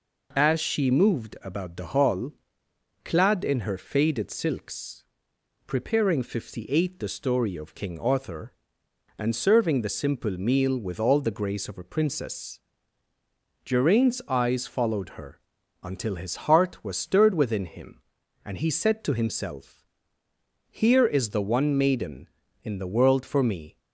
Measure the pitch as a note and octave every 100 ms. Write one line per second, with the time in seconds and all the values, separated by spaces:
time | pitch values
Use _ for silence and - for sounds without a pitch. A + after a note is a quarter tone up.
0 | _ _ _ C3+ D3+ D#3+ - - C3+ C3
1 | G#3 D3+ A2 - - G2 F#2 F2 F2+ C#3
2 | C3+ F#2 C3 _ _ _ _ _ _ _
3 | - E3 F#3+ G3+ D3+ C3+ G2+ F#2 - C#3
4 | D#3 B2+ G2 - E3 A2 - - - -
5 | _ _ _ _ _ _ - C3 - A3+
6 | G#3 D3+ A#2+ A#2 - - - D3 F3+ -
7 | G2+ - - B2+ A2+ E2+ D#2 - G2 E2+
8 | A2+ C3+ - D#2+ G#2+ _ _ _ _ _
9 | _ - G#2+ A2+ - A3+ F3+ C3+ G#2 -
10 | D3 C#3 A2 F2+ G2+ C3+ C3+ C3 F#2+ F2+
11 | A2+ D3 A#2+ G2+ G2+ G2+ - G2 - -
12 | D3+ - C#2 - - - _ _ _ _
13 | _ _ _ _ _ _ - B2 C#3+ G#3+
14 | C4 - - B2+ B2 B2+ - - A#2 G#2
15 | F#2+ - C#2+ - _ _ _ _ F#2 F#2
16 | A2 F2 F2+ - - D#3+ F#3 - G2 -
17 | - F#3+ G#3+ F3 B2 G#2+ F#2 - C2+ -
18 | _ _ _ _ - F#2+ D#3+ - A3 A3
19 | - A#2+ A2+ - F#2+ C#2+ - _ _ _
20 | _ _ _ _ _ _ _ - A3 C4
21 | B3 C#3+ A2+ G#2+ G2+ A#2+ D3 C#3 C#3 B2+
22 | F2 C#2 - _ _ _ A2 G2 F#2 G#2+
23 | C3 C3+ C3 C#3+ B2+ F2+ D2+ _ _